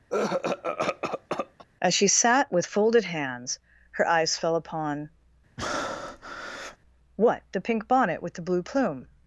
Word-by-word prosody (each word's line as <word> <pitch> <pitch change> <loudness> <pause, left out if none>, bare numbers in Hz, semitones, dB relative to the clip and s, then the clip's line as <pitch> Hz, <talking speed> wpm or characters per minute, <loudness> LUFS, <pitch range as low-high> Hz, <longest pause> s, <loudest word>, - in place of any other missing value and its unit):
As 180 -1 +3
she 200 - +5
sat 245 +7 +6
with 175 -2 +2
folded 220 +1 +3
hands 130 -7 -4 0.3
her - - +1
eyes 165 -1 +3
fell 165 -2 0
upon, 150 -2 -6 2.0
what? - - +3
The 195 - -3
pink 225 +2 -3
bonnet 255 -1 +3
with 175 - -8
the 180 - -10
blue 180 +1 -1
plume! 200 - -2
175 Hz, 115 wpm, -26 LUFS, 160-225 Hz, 2.0 s, sat